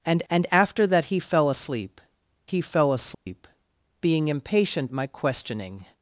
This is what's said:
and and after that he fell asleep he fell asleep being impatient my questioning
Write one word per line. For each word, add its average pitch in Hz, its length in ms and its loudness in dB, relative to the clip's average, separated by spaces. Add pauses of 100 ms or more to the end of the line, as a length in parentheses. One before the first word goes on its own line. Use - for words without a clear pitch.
and 165 240 2
and 175 200 2
after 202 360 4
that 180 200 2
he 190 140 -2
fell 156 300 2
asleep 123 520 -6 (480)
he 180 140 -4
fell 147 320 2
asleep - 540 -10 (540)
being 160 260 2
impatient 147 640 -2
my 131 160 -4
questioning 101 800 -6 (160)